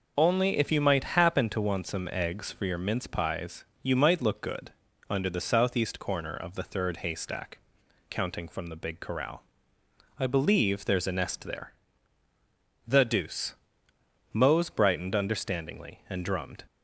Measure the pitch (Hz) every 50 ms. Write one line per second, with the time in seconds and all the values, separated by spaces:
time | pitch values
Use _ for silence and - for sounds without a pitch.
0 | _ _ _ - 156 175 185 185 190 196 190 - 147 - 160 151 147 143 139 135
1 | - - - 180 175 170 - 147 120 107 - 113 104 104 98 95 90 - - 95
2 | 90 87 - 92 87 85 87 104 - - - - 98 92 90 87 90 98 110 123
3 | - - - - 85 80 80 82 85 87 - - - _ _ _ - 131 131 127
4 | 139 160 180 160 127 107 101 - - 87 - - - - - _ _ _ _ _
5 | _ _ 104 95 92 92 85 90 - - - 113 120 123 - 123 113 - - -
6 | - - 98 87 82 80 - - - 87 92 92 - - - 98 92 90 87 -
7 | - 85 82 - - - - - - - - _ _ _ _ _ _ _ _ _
8 | _ _ - - 98 87 - - 87 82 - - 87 85 80 80 - 82 80 -
9 | - - 87 80 67 53 - - _ _ _ _ _ _ _ _ _ _ _ _
10 | - _ _ - 127 127 127 135 139 180 214 185 113 98 98 98 - - 101 92
11 | - 95 90 92 92 - - - - 95 - - - - _ _ _ _ _ _
12 | _ _ _ _ _ _ _ _ _ _ _ _ _ _ _ _ _ 113 123 139
13 | 131 113 117 98 80 - - - - - - _ _ _ _ _ _ _ _ _
14 | _ _ _ _ _ _ - 110 127 139 156 170 170 - _ - 107 98 90 78
15 | 87 92 98 104 101 95 - - - - 92 85 80 80 82 82 80 73 76 -
16 | _ - 98 92 85 95 95 82 69 60 71 - - _ _ _